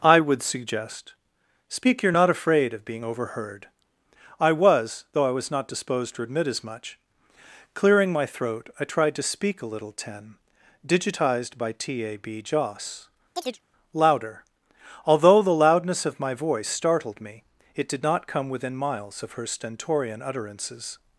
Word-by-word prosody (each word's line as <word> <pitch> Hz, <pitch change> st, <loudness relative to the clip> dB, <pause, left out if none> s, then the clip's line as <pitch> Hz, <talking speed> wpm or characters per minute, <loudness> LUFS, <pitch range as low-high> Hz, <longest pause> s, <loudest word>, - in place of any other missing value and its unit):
I 160 Hz, +1 st, +10 dB
would 140 Hz, -6 st, +1 dB
suggest"" 120 Hz, -, -5 dB, 0.6 s
Speak. 255 Hz, -1 st, +1 dB
You're 195 Hz, -, +4 dB
not 175 Hz, +1 st, +6 dB
afraid 155 Hz, -7 st, +3 dB
of 110 Hz, -2 st, -11 dB
being 115 Hz, -1 st, -9 dB
overheard." 115 Hz, -3 st, -8 dB, 0.7 s
I 160 Hz, 0 st, +5 dB
was, 160 Hz, -, +4 dB
though 145 Hz, -2 st, +3 dB
I 130 Hz, -, +2 dB
was 130 Hz, -1 st, -4 dB
not 140 Hz, -3 st, -3 dB
disposed 125 Hz, -3 st, -4 dB
to 120 Hz, -, -6 dB
admit 135 Hz, +9 st, -2 dB
as -, -, -3 dB
much. 115 Hz, +1 st, -13 dB, 0.7 s
Clearing 200 Hz, -2 st, +5 dB
my 145 Hz, -3 st, 0 dB
throat, 115 Hz, -2 st, -6 dB
I 145 Hz, -, -2 dB
tried 155 Hz, +1 st, +1 dB
to 145 Hz, -, -5 dB
speak 200 Hz, -2 st, -2 dB
a 115 Hz, -, -8 dB
little 105 Hz, -1 st, -10 dB
ten 105 Hz, +1 st, -12 dB, 0.5 s
Digitized 140 Hz, -, 0 dB
by 115 Hz, -2 st, -4 dB
T 120 Hz, +2 st, -6 dB
A 105 Hz, -1 st, -7 dB
B 110 Hz, +1 st, -11 dB
JOSS. 150 Hz, +8 st, -4 dB, 0.8 s
louder. 150 Hz, -9 st, +2 dB, 0.6 s
Although 175 Hz, +7 st, +8 dB
the 180 Hz, -3 st, +3 dB
loudness 170 Hz, +3 st, +4 dB
of 155 Hz, -, -4 dB
my 135 Hz, -2 st, -3 dB
voice 145 Hz, -6 st, -3 dB
startled 165 Hz, -10 st, -1 dB
me, 110 Hz, +1 st, -16 dB, 0.3 s
It -, -, -3 dB
did -, -, -5 dB
not -, -, 0 dB
come 135 Hz, -2 st, -4 dB
within 130 Hz, 0 st, -6 dB
miles 125 Hz, -8 st, -6 dB
of -, -, -11 dB
her 120 Hz, -2 st, -9 dB
stentorian 115 Hz, +1 st, -4 dB
utterances. 105 Hz, -7 st, -8 dB
130 Hz, 160 wpm, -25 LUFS, 115-160 Hz, 0.8 s, I